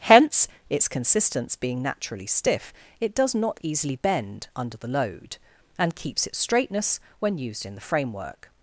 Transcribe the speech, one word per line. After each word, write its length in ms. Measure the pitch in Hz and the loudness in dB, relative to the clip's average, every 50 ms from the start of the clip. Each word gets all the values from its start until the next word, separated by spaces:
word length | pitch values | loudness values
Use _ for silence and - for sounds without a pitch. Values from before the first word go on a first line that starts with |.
Hence, 460 | - - 226 240 311 294 - - - - - - _ | 10 12 10 10 10 8 2 -2 -2 -2 -6 -20 _
its 200 | - 143 143 - | -4 -2 -2 -2
consistence 680 | - - 135 120 - - - - - - 131 120 127 - | -2 -2 -4 -2 0 0 0 0 0 -2 -4 -4 -4 -6
being 280 | _ - 127 123 127 127 | _ -4 -4 -4 -2 -4
naturally 420 | 139 - _ - - 117 98 95 | -4 -4 _ -8 -8 -8 -10 -6
stiff, 480 | 101 - - - 262 175 - - - - - - - - _ | -4 -4 0 2 2 0 0 -4 -12 -20 -20 -20 -20 -8 _
it 140 | 226 208 214 | -6 -2 2
does 220 | - 262 262 - | 0 0 2 2
not 240 | 220 220 226 - - | 0 0 -2 -2 -4
easily 360 | - 160 151 151 - 143 131 | -6 -4 -2 -2 -2 -2 -4
bend 500 | - - 196 190 143 107 98 104 - - - _ | 0 0 0 0 0 -2 -6 -10 -12 -14 -12 _
under 220 | - 127 120 113 | -6 -6 -6 -8
the 100 | 110 - | -10 -8
load, 520 | 117 131 143 131 104 87 - - - - - - - - _ _ _ _ | -4 -2 -2 -2 -2 -4 -10 -14 -16 -16 -18 -18 -20 -20 _ _ _ _
and 160 | - 180 170 | -2 -2 -2
keeps 320 | 165 - - 165 170 - - | -2 -6 -10 -6 -4 -4 -4
its 140 | - - - | -4 -4 -6
straightness 640 | - - 233 240 269 - 196 208 208 - - - - - - _ | -2 2 2 0 0 0 -4 -4 -2 -2 -6 -6 -8 -20 -8 _
when 180 | - 208 202 | -2 -2 -2
used 280 | 156 127 117 107 - - | -2 -4 -6 -6 -8 -10
in 100 | 98 101 | -10 -10
the 60 | - | -12
framework. 680 | - - 170 151 139 123 107 98 85 67 - _ - - _ _ | -6 -2 -2 -2 0 -2 -6 -8 -10 -10 -12 _ -20 -20 _ _